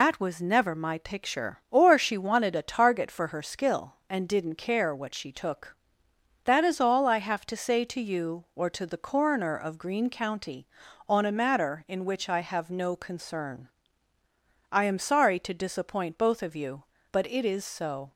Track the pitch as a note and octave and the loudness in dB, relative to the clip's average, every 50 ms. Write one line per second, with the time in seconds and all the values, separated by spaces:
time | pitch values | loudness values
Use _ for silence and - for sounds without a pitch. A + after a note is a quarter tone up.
0 | B3+ D#4 D#4 - G3 F3+ E3+ E3 F3 F3 G#3 B3 A3+ F#3 D#3+ D#3+ D#3+ D#3+ D#3+ D#3+ | 2 2 0 0 -4 -4 -4 -4 -2 4 4 4 4 2 -2 -2 -2 -4 -4 -4
1 | _ - G#3 G3 - - - C#3 A#2 G2+ - _ _ _ - C4 F4 F4+ D#4 C4 | _ -10 -10 -8 -8 -6 -6 -4 -6 -6 -8 _ _ _ 6 8 10 10 8 8
2 | - - A3+ G3 F#3 G3 G#3+ A#3+ A3 F#3+ E3+ D#3 - - - - A#3 A#3+ A#3+ G#3 | 4 0 -2 -4 -2 0 2 2 2 2 -2 -2 -4 -4 2 4 6 6 6 2
3 | D3 - - - E3+ D#3 - D3+ - - - - C4+ C4+ G3+ C#3 E2 - _ _ | -4 -6 -4 -6 -6 -4 -4 -8 -10 -10 -6 -2 0 0 0 0 -4 -10 _ _
4 | _ _ F#3+ F#3+ F#3 F3 G3+ G3+ E3+ E3 D#3+ - - - A#3 A#3 G3 D#3+ C#3+ C3+ | _ _ -4 -4 -2 0 -2 -2 -2 -2 -8 -6 -4 -2 0 0 0 -2 -2 -6
5 | C#3 C3 - - - C#3 B2+ - - E3 C#3 _ - - - _ _ _ _ _ | -10 -10 -10 -12 -12 -12 -12 -6 -6 -6 -6 _ -12 -20 -20 _ _ _ _ _
6 | _ _ _ _ _ _ _ _ _ - B3 D4 D#4+ F4+ D4+ - C4 A#3+ B3 C4 | _ _ _ _ _ _ _ _ _ 2 4 4 4 2 2 4 4 4 4 4
7 | C#4 B3+ A3+ A3 F#3+ G#3 G#3+ G3+ - - A3+ G#3+ - - A#3+ A#3 A#3+ A#3 - C4 | 4 4 2 2 0 -2 -4 -4 -4 -10 -10 -6 0 0 0 0 0 -2 -6 -8
8 | A#3 G3+ F#3+ F3 E3+ E3 E3 F3 E3+ _ _ - F3 F3 - - F#3+ E3 F3 E3 | -4 -2 -2 -2 -2 -4 -6 -8 -10 _ _ -4 -4 -4 -2 -6 -6 -6 -6 -10
9 | - - - C#4 D4+ D4+ D4 A#3+ F#3 D#3+ D3+ - - D#3+ D#3+ D#3+ - F3+ F#3+ G#3+ | -8 -2 0 2 2 2 2 0 0 -2 -4 -4 -6 -8 -10 -8 -6 -4 -2 0
10 | A#3 B3 - - A#3 G#3+ G#3+ G3+ - E3 C3+ C3 C3 _ _ - - - - _ | -2 -2 -2 -4 -4 -4 -4 -6 -8 -10 -10 -12 -14 _ _ -20 -20 -20 -20 _
11 | - - G#3 G3+ G#3 G#3 G#3 A3 A#3 C4 C4+ A3+ E3 C#3 C#3+ D#3 - - G3+ F#3 | 0 2 4 4 4 2 2 2 2 2 4 2 2 0 -2 -6 -8 -8 -6 -4
12 | F#3 F#3 G3 F#3 - - F3+ E3+ F3 - F#3+ F3 E3 E3+ F3+ F#3 F3+ F3+ F3+ - | -2 -2 -2 -4 -2 -2 -2 -2 -2 -2 -4 -4 -2 -2 -4 -2 -2 -2 -2 -4
13 | - - F3+ E3 - - - D#3+ D3+ C#3 B2+ - B2+ - _ _ _ _ _ _ | -8 -10 -10 -10 -8 -8 -6 -6 -6 -6 -8 -12 -14 -20 _ _ _ _ _ _
14 | _ _ _ _ _ _ _ _ _ _ _ _ _ _ - G3 G3+ G3+ G3 F#3 | _ _ _ _ _ _ _ _ _ _ _ _ _ _ 0 2 2 2 0 -2
15 | - - C#4+ D4 C#4 G#3+ F#3 F3+ - - F#3 E3 F#3+ F#3 - - E3+ - - G3+ | 0 2 4 6 6 6 4 2 -4 -6 -6 -4 -4 -4 -4 -6 -6 -4 -4 -4
16 | F3+ E3 E3 - A3+ A3+ A#3 A3+ G3+ E3 D#3 D3+ C#3+ C3 C3+ C#3+ - _ _ _ | -4 -4 -2 2 2 2 2 0 -6 -8 -6 -6 -6 -6 -8 -10 -16 _ _ _
17 | _ _ - F#3+ F#3+ - A#3 C4 A#3+ G#3 F#3+ G3+ G3 - - - E3+ D3+ C#3 C#3 | _ _ 0 0 0 0 -2 0 0 0 -2 -2 -6 -10 -8 -6 -6 -4 -4 -6
18 | C#3 C3+ _ | -10 -12 _